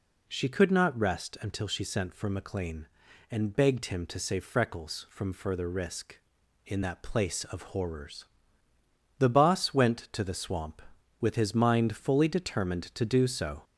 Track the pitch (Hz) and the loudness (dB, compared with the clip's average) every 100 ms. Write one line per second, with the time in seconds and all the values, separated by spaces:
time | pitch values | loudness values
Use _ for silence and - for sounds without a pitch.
0 | _ _ _ - 135 - 190 185 180 123 | _ _ _ -4 -4 4 4 6 2 2
1 | 104 85 - - 107 - 104 - 101 107 | 0 0 -8 -8 -8 -6 -6 -4 -2 -2
2 | 90 - 104 98 - 101 87 80 76 _ | -4 -4 -4 -4 -4 -6 -4 -8 -14 _
3 | _ - _ 117 107 98 139 127 - 92 | _ -20 _ -2 0 4 4 2 -4 -6
4 | 85 95 - 95 - 123 113 87 78 - | -6 -6 -4 -4 0 0 0 -2 -10 -12
5 | - - 98 92 101 92 87 92 87 - | -12 -6 -6 -4 -2 -2 -2 -2 -4 -8
6 | - - _ _ _ _ - 98 95 85 | -14 -20 _ _ _ _ -6 -4 -4 -6
7 | - 120 92 - - 90 - 98 90 78 | -4 0 0 -4 -8 -12 -8 -6 -4 -6
8 | 73 - - _ _ _ _ _ _ _ | -12 -16 -20 _ _ _ _ _ _ _
9 | _ _ 131 135 156 185 - 135 120 117 | _ _ 6 8 6 4 0 4 4 2
10 | - - 95 90 - 90 78 - - - | -6 -6 -4 -6 -4 -4 -4 -12 -20 -20
11 | _ _ 113 117 104 113 120 117 113 110 | _ _ -2 2 0 4 4 4 2 -2
12 | - 139 156 180 - - 90 90 - - | 0 2 4 0 -2 -2 -2 -2 -6 -6
13 | 107 127 127 - 78 73 _ | 2 2 2 0 -6 -6 _